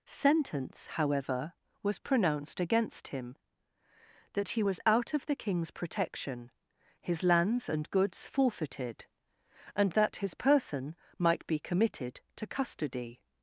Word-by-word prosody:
Sentence, 280 - +1
however, 140 -1 -1 0.3
was 205 0 0
pronounced 160 - +1
against 225 +6 +1
him, 125 -2 -7 1.0
"That 200 0 0
he 225 - +1
was 195 -3 +1
out 230 +5 +4
of 300 - -1
the 290 - +1
king's 175 -9 -2
protection; 140 - -4 0.5
his 170 -1 -1
lands 180 +7 +4
and 155 0 -2
goods 190 -1 +1
forfeited; 155 - -1 0.7
and 200 -3 +3
that 215 +2 +3
his 195 -3 -3
person 165 - +2 0.2
might 170 -1 +3
be 155 -2 0
committed 175 - -1 0.2
to 215 - -5
custody." 125 - -4
175 Hz, 125 wpm, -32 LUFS, 145-215 Hz, 1.0 s, out